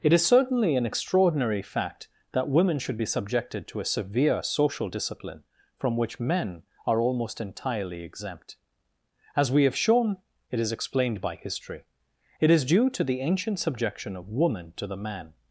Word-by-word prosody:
It 155 0 +6
is 170 0 +6
certainly 245 - +5
an 125 -2 +1
extraordinary 140 - +2
fact - - -5 0.2
that 130 +1 0
women 165 +1 +4
should 130 -2 -4
be 115 0 -2
subjected 100 -1 -2
to - - -6
a - - -7
severe 120 +10 +1
social 145 -1 +1
discipline, - - -6 0.4
from 120 -2 0
which 115 +1 -2
men 120 - -2 0.2
are 115 0 +3
almost 120 -1 -1
entirely 100 -4 -5
exempt. 85 - -11 0.8
As 145 -3 +3
we 145 +1 +6
have 135 -2 +3
shown, 225 -3 +3 0.3
it 125 - -1
is 115 -1 0
explained 120 -1 -1
by - - -4
history; - - -8 0.6
it 155 +1 +6
is 165 -3 +6
due 195 - +4
to - - -1
the 130 -1 -2
ancient 185 +7 0
subjection 115 - -3
of 90 +1 -12
woman 110 - -1
to - - -4
the 100 -1 -6
man. 95 -6 -8
130 Hz, 170 wpm, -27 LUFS, 110-165 Hz, 0.8 s, It